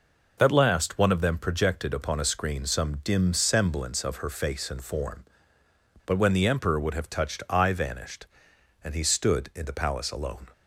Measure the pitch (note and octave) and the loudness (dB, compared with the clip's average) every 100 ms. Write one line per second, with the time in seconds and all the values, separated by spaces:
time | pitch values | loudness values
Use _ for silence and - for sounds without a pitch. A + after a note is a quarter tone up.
0 | _ _ _ - B2+ C#3+ C3 E2 - - | _ _ _ 2 4 6 6 4 -2 2
1 | G2 F2+ F2 D#2+ - E2+ G2 F2 D2+ C#2 | 4 4 2 0 -4 0 0 0 -6 -4
2 | - D2+ D2 - D#2 C#2 C2+ - D#2 C#2+ | -4 -2 -2 -2 -4 -4 -4 -2 -2 -4
3 | - G2 F2+ E2+ - A2 F#2+ D2+ B1+ A#1+ | 0 2 2 2 2 2 2 -2 -4 -4
4 | C#2 - D2 - D#2 C2+ - D2 - D2+ | -6 -6 -8 -4 -4 -4 -8 -10 -6 -4
5 | C#2+ - - _ _ _ _ _ _ - | -4 -8 -20 _ _ _ _ _ _ -16
6 | - F#2 G#2 F#2+ F#2 C#3 F2+ D2+ D2+ D2+ | -2 4 4 6 4 2 0 0 0 -4
7 | - - D#2 - - F2+ F#2 F2 C#2 A#1+ | -6 -4 -4 -6 0 2 2 2 -4 -6
8 | - - - _ _ _ _ _ D2+ D#2 | -14 -16 -20 _ _ _ _ _ -6 -2
9 | D#2+ - A2+ C#2+ C2 - D2 C#2+ D2+ C2+ | 0 2 2 2 -2 -10 -8 -4 -4 -2
10 | - C#2+ C#2 A1+ - _ | -6 -6 -8 -10 -16 _